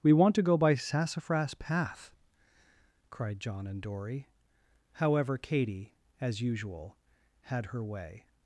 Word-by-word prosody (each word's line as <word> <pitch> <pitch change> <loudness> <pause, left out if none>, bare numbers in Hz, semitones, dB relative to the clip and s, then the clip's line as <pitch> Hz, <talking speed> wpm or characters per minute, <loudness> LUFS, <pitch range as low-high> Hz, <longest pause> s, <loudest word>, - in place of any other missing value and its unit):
We 150 -1 +10
want 185 +6 +8
to 210 - +6
go 175 -3 +5
by 155 -2 +7
Sassafras 155 +1 -1
Path!" 160 +1 -3 1.0
cried 105 -4 -6
John 100 -3 -7
and 100 0 -8
Dorry. 105 +7 -7 0.7
However, 145 -3 +2
Katy, 110 -8 -2 0.3
as 120 -4 -3
usual, 110 -9 -5 0.5
had 125 -5 -4
her 120 0 -6
way. 100 -6 -10
125 Hz, 130 wpm, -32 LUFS, 105-155 Hz, 1.0 s, We